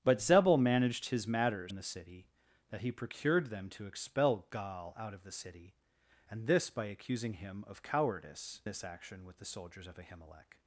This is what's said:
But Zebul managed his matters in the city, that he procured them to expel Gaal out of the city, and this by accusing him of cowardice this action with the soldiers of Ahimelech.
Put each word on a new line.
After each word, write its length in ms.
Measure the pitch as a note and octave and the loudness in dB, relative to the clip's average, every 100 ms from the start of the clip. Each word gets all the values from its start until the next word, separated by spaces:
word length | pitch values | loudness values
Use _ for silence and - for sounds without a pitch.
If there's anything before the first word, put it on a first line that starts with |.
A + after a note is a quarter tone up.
But 140 | - B2+ | 4 2
Zebul 420 | - F#3 F#3+ D3+ | 8 8 10 6
managed 500 | B2 B2 B2 A#2+ - | 8 6 4 0 -2
his 180 | B2 G#2 | -2 0
matters 460 | A2+ A#2+ G2+ F2+ | 2 2 0 -6
in 80 | |
the 80 | F#2+ | -10
city, 440 | F2+ F#2 F2 F2+ - _ _ _ _ | -10 -12 -14 -18 -20 _ _ _ _
that 100 | G#2 | -6
he 100 | B2 | -6
procured 580 | A#2+ A#2 - C#3+ F3 C#3 | -6 -10 -2 2 2 0
them 200 | G#2 F#2+ | -8 -10
to 140 | - | -12
expel 640 | G2+ - - - C#3+ G#2+ - | -12 -12 -6 2 4 2 -4
Gaal 420 | A2 G2 F2+ E2+ - | -8 -8 -8 -10 -10
out 160 | A2 | -12
of 100 | G2 | -12
the 80 | F#2+ | -14
city, 440 | - F#2 F2 F2 _ _ _ _ _ _ | -14 -14 -16 -20 _ _ _ _ _ _
and 180 | A2 A2+ | -8 2
this 220 | F3 - | 2 2
by 160 | - | -6
accusing 500 | G#2 G2 - B2 A2+ | -6 -8 -4 -4 -4
him 300 | F2+ G2+ G2 - | -8 -10 -10 -12
of 160 | G2 | -16
cowardice 800 | - D3 D3 F2+ D#2 - - - | -4 0 0 -2 -10 -14 -14 -10
this 200 | A2 G2 | -10 -8
action 420 | F#2 F2 - F#2+ | -10 -12 -14 -14
with 140 | F#2 F#2 | -16 -16
the 60 | |
soldiers 420 | - G#2 F2 F#2 F2 | -12 -12 -12 -14 -16
of 80 | |
Ahimelech. 640 | F2 F2 E2+ D#2+ D#2 - - | -16 -16 -18 -18 -20 -20 -20